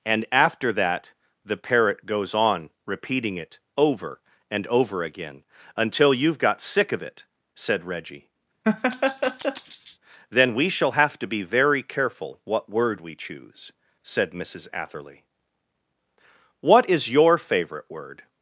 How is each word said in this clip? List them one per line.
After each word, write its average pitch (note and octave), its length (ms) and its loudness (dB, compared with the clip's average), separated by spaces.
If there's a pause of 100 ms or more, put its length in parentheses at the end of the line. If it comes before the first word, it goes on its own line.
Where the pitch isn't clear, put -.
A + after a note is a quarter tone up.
"And A2 280 0
after C3+ 420 2
that F2+ 380 -2 (340)
the G2+ 120 -4
parrot A2 500 2
goes G2+ 260 -4
on G#2 360 2 (180)
repeating G#2+ 500 -6
it - 220 -14 (180)
over F#2+ 420 0 (300)
and G#2 180 -4
over G#2+ 360 2
again D2+ 400 -10 (320)
until B2 380 2
you've C#3 260 0
got G#2+ 220 0
sick - 300 -2
of F2+ 120 -6
it," - 220 -16 (280)
said F#2+ 320 -4
Reggie. E2 400 -10 (2000)
"Then B2 260 2
we D3 140 0
shall D3 240 0
have D3 260 0
to A#2 80 -6
be G#2 160 -4
very C3 400 0
careful A2+ 600 -6
what G#2 240 -4
word G#2+ 320 -2
we E2 160 -14
choose," - 560 -16 (280)
said F#2 320 -4
Missus F2 400 -10
Atherley. D2 520 -12 (1400)
"What G3+ 280 6
is D3 240 0
your D#3+ 280 6
favourite D#2+ 520 -2
word?" C#2 340 -14 (180)